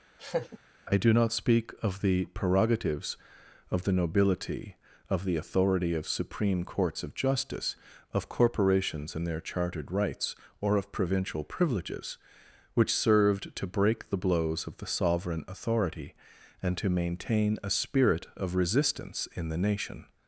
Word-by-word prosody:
I 100 - +5
do 110 +4 +5
not 115 0 +4
speak 115 0 +2
of 100 -3 -2
the 95 -2 +2
prerogatives 95 -2 +1 0.5
of 90 - 0
the 95 - +1
nobility, 95 +2 +1 0.3
of 95 -1 -1
the 90 -2 +1
authority 95 +1 +1
of 80 -2 -3
supreme 95 -4 -1
courts - - -1
of 75 - -8
justice, 135 0 -1 0.4
of - - -1
corporations 95 -9 +2
and 85 +1 -3
their 80 -1 -3
chartered 90 -3 -4
rights, 100 +1 -1 0.3
or 105 0 +3
of 100 - -2
provincial 95 -4 -1
privileges, 130 - -2 0.6
which - - +4
served 105 -2 +4
to - - -3
break 105 +4 +1
the 100 - -1
blows 85 -4 0
of - - -10
the - - -9
sovereign 85 -2 0
authority, 105 -1 -2 0.5
and 90 -1 -1
to 100 - 0
maintain 100 +5 0
a 100 - -5
spirit 110 - +3
of 90 -2 -4
resistance 115 - +1
in 80 -2 -4
the 80 - -3
nation. 100 +2 -2
95 Hz, 140 wpm, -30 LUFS, 85-105 Hz, 0.6 s, I